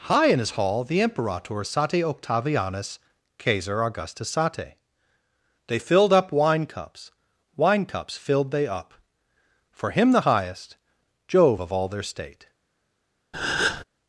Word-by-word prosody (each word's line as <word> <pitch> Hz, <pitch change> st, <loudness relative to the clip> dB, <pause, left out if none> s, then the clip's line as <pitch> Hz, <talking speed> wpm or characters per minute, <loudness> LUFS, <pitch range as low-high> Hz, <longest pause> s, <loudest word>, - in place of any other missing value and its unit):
High 310 Hz, +2 st, +5 dB
in 265 Hz, -, +5 dB
his 110 Hz, -5 st, -2 dB
hall 100 Hz, +5 st, -1 dB
the 165 Hz, +9 st, -1 dB
Imperator 110 Hz, -, -3 dB
sate 150 Hz, -, 0 dB
OCTAVIANUS 115 Hz, -, -3 dB, 0.4 s
CAESAR 100 Hz, +3 st, -1 dB
AUGUSTUS 115 Hz, 0 st, -6 dB
sate. 160 Hz, 0 st, -3 dB, 0.9 s
They 115 Hz, -1 st, -2 dB
filled 195 Hz, -, +4 dB
up 185 Hz, -1 st, +5 dB
wine 155 Hz, +1 st, +2 dB
cups, -, -, -14 dB, 0.5 s
wine 200 Hz, 0 st, +3 dB
cups -, -, -8 dB
filled 140 Hz, -1 st, -1 dB
they 145 Hz, -1 st, 0 dB
up -, -, -9 dB, 0.8 s
For -, -, -5 dB
him 235 Hz, +9 st, +5 dB
the 220 Hz, -, +3 dB
highest, 90 Hz, -3 st, -1 dB, 0.5 s
Jove 170 Hz, -, +5 dB
of 90 Hz, +1 st, -8 dB
all 95 Hz, 0 st, -1 dB
their 100 Hz, 0 st, -7 dB
state. -, -, -11 dB
140 Hz, 130 wpm, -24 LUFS, 100-170 Hz, 0.9 s, High